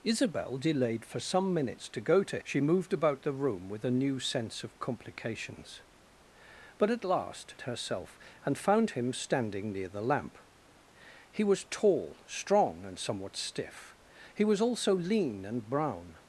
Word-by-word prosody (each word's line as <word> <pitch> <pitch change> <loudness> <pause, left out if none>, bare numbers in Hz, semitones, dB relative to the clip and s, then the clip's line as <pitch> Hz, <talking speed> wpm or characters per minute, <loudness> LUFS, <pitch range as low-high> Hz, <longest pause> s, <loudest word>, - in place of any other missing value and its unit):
Isabel 225 - +1
delayed 125 -6 +1
for 120 - -6
some 185 +8 +2
minutes 150 -7 -2
to - - -7
go 190 +5 +6
to; - - -4
she 145 - 0
moved 170 +7 +3
about 155 -7 +3
the 150 - -1
room 105 -10 -2
with 105 +4 -6
a 125 0 +3
new 135 0 +1
sense 125 -5 -2
of - - -12
complications. - - -7 1.0
But 210 +1 +5
at 235 -4 -1
last 185 - -2
herself - - -5 0.2
and 140 0 0
found 210 +2 +5
him 125 0 -2
standing 105 -4 -1
near 95 -1 -5
the 100 +3 -8
lamp. - - 0 0.9
He 215 0 +1
was 195 -1 +4
tall, 200 -5 +2
strong 195 - +3
and 90 -3 -11
somewhat 95 +1 -5
stiff; - - -6 0.4
he 210 - +4
was 210 -1 +4
also 230 -3 +3
lean 175 - +1
and 120 +1 -5
brown. 115 - -2
140 Hz, 160 wpm, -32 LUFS, -, 1.0 s, go